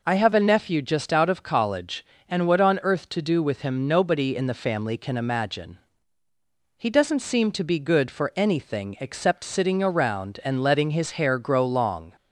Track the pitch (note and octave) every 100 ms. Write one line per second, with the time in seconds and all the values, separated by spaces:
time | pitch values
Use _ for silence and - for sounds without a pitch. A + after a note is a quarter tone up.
0 | - F#3+ A3 G#3 G#3 G#3+ - D#3+ C3 D#3
1 | - D#3 E3 F#3 - C3+ G#2+ F#2+ F2+ -
2 | _ _ _ F3 F3 F3 G3 F#3+ F#3 F#3
3 | - - D3+ E3+ C#3+ C3 C#3 C3 C#3 E3
4 | F3+ D3+ C3+ B2 C3 A#2 B2+ G#2+ A2 A2+
5 | - B2 A#2+ A#2+ G#2 - E2+ F2+ _ _
6 | _ _ _ _ _ _ _ _ A#3 C#4
7 | D4 D4 - A#3+ A3 - D#3 E3+ C#3 E3
8 | C3 - C#3+ - G#3+ D#3 - G#2+ G2+ G2+
9 | C3 - F#3 - - - F#3 F#3+ G3 E3+
10 | B2+ G2+ G2 G2+ C3+ C3 C3+ D3 D3+ D#3
11 | D#3 - C#3+ C3 A2+ C3 B2+ B2+ A2+ E2+
12 | E2 _ _